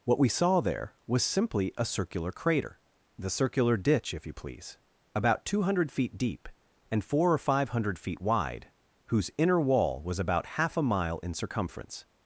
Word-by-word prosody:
What 120 -1 +3
we 135 -3 +5
saw 175 - +4
there - - -4
was 125 +1 +2
simply 190 - +1
a 120 - 0
circular 90 -4 -3
crater 165 - -1 0.4
the 95 - -5
circular 120 +1 +2
ditch, 95 - +2
if - - -11
you - - -9
please 60 - -13 0.3
about - - +2
two 205 +1 +1
hundred 180 -6 +1
feet 125 -3 -2
deep, 120 -6 -4 0.4
and 110 -2 0
four 165 - +3
or 160 - +5
five 140 -2 +1
hundred 105 -7 -2
feet - - -6
wide, - - -1 0.4
whose 105 -6 +1
inner 170 +3 +4
wall 130 - +2
was 90 +2 -4
about 90 -2 -1
half 160 +1 +1
a 165 - +1
mile 95 - 0
in 85 -1 -7
circumference. - - -6
120 Hz, 180 wpm, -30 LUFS, 95-160 Hz, 0.4 s, we